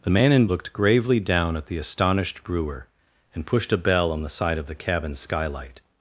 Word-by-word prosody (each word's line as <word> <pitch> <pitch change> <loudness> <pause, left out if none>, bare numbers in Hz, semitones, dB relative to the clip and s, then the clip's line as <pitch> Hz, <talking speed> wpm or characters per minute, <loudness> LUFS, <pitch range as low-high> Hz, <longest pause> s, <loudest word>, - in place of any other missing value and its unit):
The - - -3
man 120 +10 +6
in 125 -5 +6
looked 90 -3 -3
gravely 115 +4 +3
down 85 -4 0
at 75 - -8
the 85 - -7
astonished 90 +4 -1
brewer 75 -7 -5 0.5
and 80 - -7
pushed 110 +2 0
a - - +5
bell 90 -2 +2
on 75 0 -5
the 75 - -7
side 80 +1 -1
of 75 - -8
the - - -10
cabin 75 -1 -3
skylight. 70 -1 -6
85 Hz, 210 wpm, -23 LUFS, 75-100 Hz, 0.5 s, man